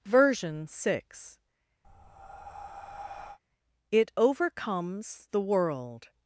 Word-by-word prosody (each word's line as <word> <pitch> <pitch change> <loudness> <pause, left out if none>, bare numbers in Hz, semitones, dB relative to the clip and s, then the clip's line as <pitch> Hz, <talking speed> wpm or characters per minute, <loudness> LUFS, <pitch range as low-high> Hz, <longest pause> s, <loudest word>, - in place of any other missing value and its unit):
Version 200 - +4
six;) 155 - -5 2.5
it 220 +1 +4
overcomes 220 - -1
the 205 -1 0
world. 150 - -2
200 Hz, 60 wpm, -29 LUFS, 165-225 Hz, 2.5 s, Version